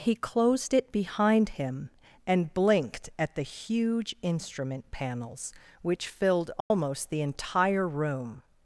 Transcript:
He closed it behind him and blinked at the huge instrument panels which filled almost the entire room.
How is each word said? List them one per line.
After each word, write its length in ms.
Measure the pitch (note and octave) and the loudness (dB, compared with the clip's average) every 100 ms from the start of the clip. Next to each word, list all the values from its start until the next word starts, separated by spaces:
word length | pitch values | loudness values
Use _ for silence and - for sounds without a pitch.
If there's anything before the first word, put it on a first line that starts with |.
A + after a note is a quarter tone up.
He 140 | - | 2
closed 580 | A3 - A#3 A#3 B3+ - | 0 0 4 4 4 4
it 180 | C4 - | 2 2
behind 580 | G#3 F#3 - G#3 A3 G#3+ | -4 -2 2 4 6 4
him 420 | - C3+ C3 D3 _ - - | 0 -6 -6 -10 _ -20 -12
and 300 | - F#3 D#3+ | 0 2 2
blinked 560 | F3+ G3 G3+ B2+ - - - | 2 4 4 2 -10 -14 -4
at 160 | D#3 | -4
the 80 | - | -4
huge 720 | C#3 - - A3+ A3+ A#3 G#3+ - | -8 -10 -4 -2 0 -2 -4 -6
instrument 640 | F3 E3 - - C3+ C3+ - | -4 -4 -4 -6 -6 -6 -10
panels 640 | - C3 B2 A#2 - - - - _ | -8 -6 -6 -10 -10 -14 -14 -20 _
which 240 | F3 F3+ - | -4 -2 -4
filled 420 | - F#3+ F3+ E3 - | 0 2 4 0 -8
almost 540 | - G#3 C#3+ C#3 - | 0 0 0 -4 -4
the 100 | D#3 | -2
entire 680 | D3 C#3 - F3+ F#3 G3 F3+ | -2 -4 -2 2 2 2 0
room. 540 | C#3+ D3+ C3+ A#2+ A#2+ _ _ | -2 -2 -4 -8 -12 _ _